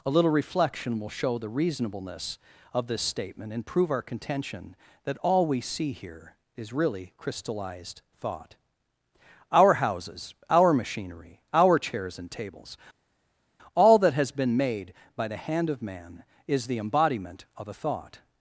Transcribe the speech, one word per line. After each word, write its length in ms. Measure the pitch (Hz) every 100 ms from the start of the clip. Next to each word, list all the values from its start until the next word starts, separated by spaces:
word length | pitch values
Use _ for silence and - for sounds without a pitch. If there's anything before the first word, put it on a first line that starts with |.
A 60 | 135
little 200 | 151 170
reflection 680 | 151 - 185 156 - 123 113
will 100 | 104
show 280 | - 135 120
the 120 | 107
reasonableness 880 | 120 170 139 113 98 92 82 - - _ - -
of 140 | 123 120
this 140 | 113
statement 520 | - - 95 - 107
and 120 | 113
prove 260 | - 180 175
our 100 | 127
contention 760 | - 117 - 139 - 95 87 92 - _
that 140 | - 139
all 260 | 180 185
we 160 | 165 131
see 300 | - - 156
here 440 | 120 90 82 78 _ _
is 180 | - 110
really 400 | 127 165 98 92 _
crystallized 840 | - - - 104 95 90 90 - _ _
thought. 340 | 113 85 - - _ _ _ _ _ _ - - _
Our 240 | 165 196
houses, 600 | 147 123 90 85 - - - -
our 240 | 165 180
machinery, 680 | 143 104 - 92 82 80 87 _
our 260 | 156 185 165
chairs 400 | - 110 92 -
and 120 | 87
tables, 460 | - 104 - - - - _ _ _ _ _ _ _ -
all 240 | - 208 220
that 160 | 185
has 160 | 139 135
been 260 | 139 127 117
made 360 | 139 107 92 - -
by 120 | - 110
the 100 | 104
hand 320 | - 160 165
of 140 | 131
man 400 | 110 90 85 92 - _ -
is 200 | 139 117
the 120 | 117
embodiment 680 | 107 143 160 117 90 87 - -
of 120 | 104
a 40 |
thought. 460 | 98 156 107 - - _ _